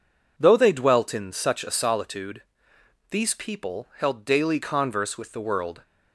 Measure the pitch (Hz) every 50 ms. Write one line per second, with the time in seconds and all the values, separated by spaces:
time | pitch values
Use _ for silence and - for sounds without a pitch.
0 | _ _ _ _ _ _ _ _ 139 170 220 226 254 214 165 131 123 135 127 120
1 | 110 - - 110 101 95 90 - - 139 123 - - - - - - 120 113 104
2 | 95 - - 101 95 98 101 - _ _ _ _ _ _ _ _ _ _ _ _
3 | _ _ - 208 226 214 - - - - 208 202 - 92 90 104 - _ - -
4 | 151 139 131 113 101 - 139 143 156 160 160 147 - - 151 143 139 131 104 104
5 | 101 - - - 110 - - 120 107 110 104 92 87 87 85 - _ _ _ _
6 | _ _